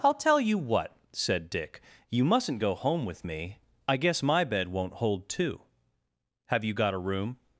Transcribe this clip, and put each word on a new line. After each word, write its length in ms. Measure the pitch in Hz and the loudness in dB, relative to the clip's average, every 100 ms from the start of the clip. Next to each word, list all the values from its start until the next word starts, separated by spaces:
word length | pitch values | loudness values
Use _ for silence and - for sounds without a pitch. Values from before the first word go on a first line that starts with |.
"I'll 120 | 277 | 4
tell 260 | 294 311 294 | 4 4 4
you 160 | 220 208 | 4 0
what," 380 | 127 104 80 - _ | 2 0 0 -12 _
said 360 | - - 92 82 | -6 0 0 -2
Dick, 320 | 87 76 - - - _ | -6 -6 -14 -20 -20 _
"you 160 | 120 | 2
mustn't 340 | 139 247 208 117 | 4 2 0 0
go 160 | 104 | 0
home 300 | 92 135 165 | 0 0 0
with 220 | 107 82 | -2 -6
me. 340 | 90 78 87 104 _ _ - | -6 -6 -8 -12 _ _ -2
I 80 | 131 | 0
guess 260 | 175 165 | 0 0
my 220 | 135 165 | 0 0
bed 240 | 151 104 90 | 0 -2 -2
won't 280 | 92 92 - | -4 -4 -2
hold 320 | 113 98 - | -2 -2 -4
two." 340 | - 165 - _ _ _ _ _ _ _ _ _ | -4 -4 -6 _ _ _ _ _ _ _ _ _
"Have 160 | 120 | -2
you 100 | 110 | -2
got 200 | 104 104 | 0 0
a 40 | 95 | 0
room?" 400 | 92 98 107 127 _ | -2 -2 -2 -8 _